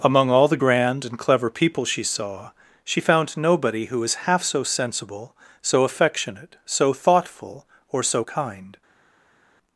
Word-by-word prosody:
Among 135 -2 +4
all 130 +3 +7
the 165 +1 0
grand 130 -1 +2
and 120 0 -10
clever 125 -3 +1
people 165 +1 -1
she 115 - -2
saw, 100 -2 -5 0.3
she - - -1
found 160 0 +2
nobody 155 -9 0
who 125 +1 -5
was 115 +7 -2
half 180 0 +2
so - - 0
sensible, 115 -3 -4 0.3
so 130 - +2
affectionate, 130 - -2
so 135 -1 +1
thoughtful, 180 +6 0 0.2
or - - -3
so - - +1
kind. 95 0 -8
130 Hz, 150 wpm, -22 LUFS, 115-150 Hz, 0.3 s, all